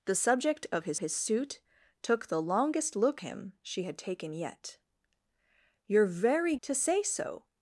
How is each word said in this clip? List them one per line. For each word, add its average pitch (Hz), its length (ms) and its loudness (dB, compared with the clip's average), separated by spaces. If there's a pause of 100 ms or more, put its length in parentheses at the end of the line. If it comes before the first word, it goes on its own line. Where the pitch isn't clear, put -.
The 190 100 2
subject 262 560 2
of 165 140 -2
his 151 140 -4
his 156 140 -4
suit - 480 -2 (400)
took 233 260 0
the 160 140 0
longest 262 540 0
look 254 260 2
him 185 320 -10 (100)
she - 200 -6
had 180 140 -8
taken 180 360 -8
yet. - 460 -8 (1080)
"You're 196 340 4
very 302 420 2
to 277 120 -4
say 381 280 2
so!" - 420 -6 (160)